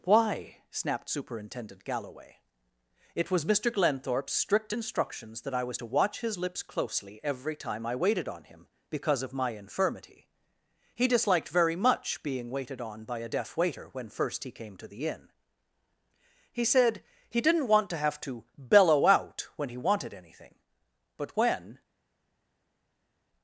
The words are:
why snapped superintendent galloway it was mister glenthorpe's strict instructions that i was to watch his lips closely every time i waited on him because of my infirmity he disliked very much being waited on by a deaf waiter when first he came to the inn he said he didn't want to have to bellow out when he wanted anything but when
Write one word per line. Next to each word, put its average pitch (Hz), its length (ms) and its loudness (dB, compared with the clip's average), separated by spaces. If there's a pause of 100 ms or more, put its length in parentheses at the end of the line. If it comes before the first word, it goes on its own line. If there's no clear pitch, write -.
why 190 540 2 (140)
snapped - 380 -4
superintendent 110 720 -8
galloway 98 560 -8 (720)
it 170 160 -2
was 165 160 0
mister 202 240 2
glenthorpe's 143 640 0
strict - 400 0
instructions 160 680 -4
that 131 120 -6
i 127 120 -2
was 123 120 -6
to 123 100 -8
watch 151 340 0
his 220 160 -4
lips 180 240 -4
closely 107 640 -6
every 143 320 -2
time 113 320 -6
i 123 80 -2
waited 170 340 0
on 85 140 -10
him 82 240 -20 (240)
because 139 320 0
of 131 100 -8
my 131 180 -2
infirmity 104 800 -4 (640)
he 247 140 2
disliked 208 420 2
very 165 260 4
much - 460 0
being 123 300 -4
waited 131 280 -6
on 110 260 -8
by 120 140 -4
a 117 100 -6
deaf 117 280 -4
waiter 160 380 0
when 123 160 -6
first - 340 -2
he 131 80 -8
came 104 280 -12
to 110 100 -14
the 117 180 -6
inn 87 240 -6 (1200)
he 240 140 -4
said 233 360 4 (280)
he 233 100 0
didn't 302 300 2
want 214 220 4
to 170 60 -4
have 151 240 0
to 120 220 -6 (140)
bellow 156 500 8
out 123 480 2
when 143 140 -4
he 123 80 -8
wanted 135 360 0
anything 87 420 -18 (640)
but 143 200 -4
when 123 420 0 (1600)